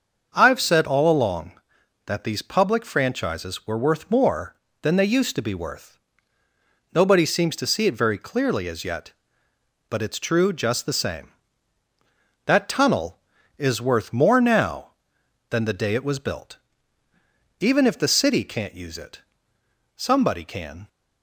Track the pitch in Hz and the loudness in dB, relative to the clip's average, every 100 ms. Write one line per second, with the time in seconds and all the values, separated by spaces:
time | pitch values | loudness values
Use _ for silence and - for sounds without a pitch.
0 | _ _ _ - 233 262 - 165 151 135 | _ _ _ 4 4 4 2 2 4 2
1 | 160 160 110 87 85 - _ _ _ _ | 4 4 2 -2 -10 -18 _ _ _ _
2 | - 101 113 107 - - 190 226 - 151 | -8 -6 -4 -6 -2 0 2 0 -2 -2
3 | 131 123 87 82 95 90 - 113 139 156 | -2 -2 -6 -6 -8 -10 -6 -2 -2 -2
4 | - 240 226 78 92 _ _ _ 147 185 | 0 2 2 0 -8 _ _ _ 0 2
5 | 202 254 247 - 107 95 80 67 - _ | 2 0 0 -4 -6 -6 -8 -10 -20 _
6 | _ _ _ _ _ _ _ _ _ 156 | _ _ _ _ _ _ _ _ _ 0
7 | 190 190 156 - 170 - 123 - 220 117 | 4 4 4 0 -2 -2 -4 0 -2 0
8 | 113 101 - 240 269 120 87 82 92 82 | -2 -2 -6 -4 -2 -2 -4 -8 -8 -8
9 | - _ _ _ _ _ _ _ _ 110 | -10 _ _ _ _ _ _ _ _ -6
10 | 107 - - 165 190 156 117 123 - - | -6 -8 -2 0 0 0 -2 -2 -4 -4
11 | 101 80 - _ _ _ _ _ _ _ | -4 -8 -14 _ _ _ _ _ _ _
12 | _ _ _ _ - 185 - - 269 117 | _ _ _ _ 0 0 0 0 2 2
13 | 82 _ _ _ _ - 139 113 123 117 | -2 _ _ _ _ -4 -2 0 2 0
14 | - 117 165 254 240 220 98 69 - _ | 0 2 4 6 4 2 0 -6 -16 _
15 | _ _ _ _ _ 117 110 95 107 113 | _ _ _ _ _ -2 -2 -2 -2 -2
16 | 139 139 - 78 - - _ _ _ _ | -2 -4 -6 -8 -12 -20 _ _ _ _
17 | _ _ _ _ _ _ 202 269 262 - | _ _ _ _ _ _ 0 4 2 2
18 | 127 - 277 - 101 - 101 90 87 80 | 0 2 2 0 -2 -6 -6 -10 -12 -14
19 | - - _ _ _ _ _ _ _ - | -16 -20 _ _ _ _ _ _ _ -10
20 | - 269 180 87 82 98 78 80 104 _ | 0 2 2 -2 -8 -12 -12 -14 -20 _
21 | _ _ | _ _